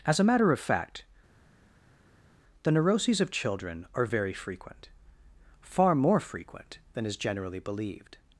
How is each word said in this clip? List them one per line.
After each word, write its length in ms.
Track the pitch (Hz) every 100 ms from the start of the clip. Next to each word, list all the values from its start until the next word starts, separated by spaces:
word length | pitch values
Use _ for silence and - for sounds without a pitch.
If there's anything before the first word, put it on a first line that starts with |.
As 140 | - 156
a 40 |
matter 280 | 202 247 208
of 80 | 131
fact, 460 | - 92 - - - - _ _ _ _ _ _ _ _ _ _ _ _ _ _
the 80 | -
neuroses 480 | 156 170 220 - 196
of 100 | 190
children 560 | - 120 98 92 85 87
are 120 | -
very 280 | 117 110 98
frequent, 560 | 92 - 92 - - - - - - - - - _
far 340 | - - 185
more 240 | 151 143 202
frequent 600 | - 87 - - - - _
than 100 | -
is 120 | 110 101
generally 420 | 110 98 95 92
believed. 580 | 95 101 107 87 - - _